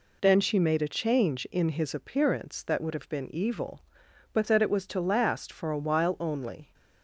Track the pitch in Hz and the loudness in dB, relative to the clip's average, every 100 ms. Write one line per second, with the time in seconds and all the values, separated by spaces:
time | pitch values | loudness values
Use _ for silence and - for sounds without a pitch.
0 | _ _ 196 190 190 202 165 156 151 - | _ _ 4 6 4 2 4 2 0 -2
1 | 220 254 185 131 - 180 165 147 156 143 | 0 2 2 0 -4 0 0 0 -4 -4
2 | - 269 294 131 - - - 160 160 156 | -4 0 2 0 -4 -12 -4 -2 -2 -6
3 | - 147 135 160 214 190 135 - _ _ | -6 -6 -6 -4 -4 -4 -8 -8 _ _
4 | _ - _ 220 214 220 214 202 - 190 | _ -20 _ -2 2 2 4 0 -2 -4
5 | 175 214 208 123 - - 160 151 151 156 | 0 2 0 -2 -8 -8 -4 -4 0 0
6 | 170 - 170 147 120 92 151 _ _ _ | 0 0 -4 -4 -6 -10 -16 _ _ _